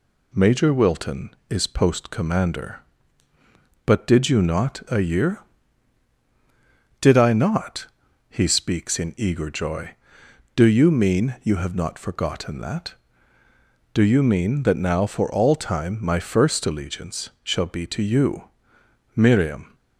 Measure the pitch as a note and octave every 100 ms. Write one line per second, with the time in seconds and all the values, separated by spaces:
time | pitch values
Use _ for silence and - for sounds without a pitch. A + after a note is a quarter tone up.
0 | _ _ _ - G2 B2 D#3 C3 G2+ D#2
1 | - C#2 C#2 _ _ F#2 - - F#2 E2
2 | - - D#2+ F2+ F2+ - - - _ _
3 | _ _ _ _ _ _ _ _ - G#2+
4 | - C3 C3 B2 E2+ E2+ B2+ - - A#2
5 | F2+ E2+ D3+ G#3 _ _ _ _ _ _
6 | _ _ _ _ _ _ _ _ _ _
7 | C#3 B2+ A#2+ A2 E3+ A3 - - - _
8 | _ _ _ - F2 - - F2 - -
9 | E2 D#2 G#2 E2 D#2 - D#2 D#2 E2+ _
10 | _ - - _ _ - A#2 A2 D#3+ C#3+
11 | G2 F#2 B2+ B2 A2 F#2 F2+ F2+ E2 -
12 | - - D#2+ E2+ - C#2 B1 E3 - _
13 | _ _ _ _ _ _ _ _ _ A#2+
14 | G#2 C3 C3+ F#2+ F2+ D3 A#2+ F#2 F2+ F2
15 | G2+ - G2+ F2 B2 D#3 - E2 E2 A2
16 | F2+ F2 - A2 D3+ - F#2+ D2+ C#2+ -
17 | - - - _ - - F2 F2+ E2+ -
18 | G#2 B2 C#3 - - _ _ _ _ _
19 | _ - A2+ A2+ D#2 C#2+ - _ _